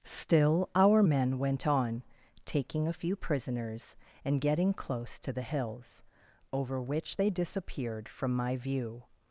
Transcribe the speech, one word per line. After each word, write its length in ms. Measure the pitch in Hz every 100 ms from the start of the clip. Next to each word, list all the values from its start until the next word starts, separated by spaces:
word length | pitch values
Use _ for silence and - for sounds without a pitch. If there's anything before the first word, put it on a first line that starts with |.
Still 640 | - - - 160 147 165 185
our 280 | 190 196 214
men 380 | 190 139 127 131
went 280 | 135 135 151
on, 360 | 143 120 117 - - - - -
taking 420 | 147 127 156 156
a 60 |
few 220 | 170 170 202
prisoners 800 | - 143 131 123 113 113 - - - -
and 180 | - 143
getting 320 | 147 151 185
close 460 | 196 - 120 120 -
to 120 | -
the 100 | 120
hills, 640 | 123 143 113 117 - - - _ - _ -
over 300 | 135 127 131
which 360 | 123 147 -
they 140 | - 202
disappeared 800 | 180 175 196 - - 120 110 110
from 260 | - 131
my 220 | 123 123
view. 480 | 127 127 135 117 120 - _ _